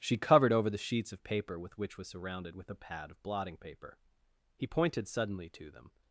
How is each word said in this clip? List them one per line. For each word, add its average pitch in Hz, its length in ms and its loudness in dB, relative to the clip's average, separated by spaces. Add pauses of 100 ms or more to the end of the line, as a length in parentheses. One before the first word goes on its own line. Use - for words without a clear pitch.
She 123 140 2
covered 135 340 8
over 113 200 6
the 104 80 -4
sheets - 340 -2
of - 100 -16
paper 101 360 -4
with 87 180 -10
which 101 180 -4
was 92 140 -10
surrounded 90 480 -8
with 92 160 -12
a - 40 -6
pad 78 360 -12
of 82 100 -20
blotting 95 360 -4
paper. - 420 -16 (580)
He - 80 -4
pointed 143 460 0
suddenly 98 400 -4
to 78 220 -16
them. 62 200 -20 (200)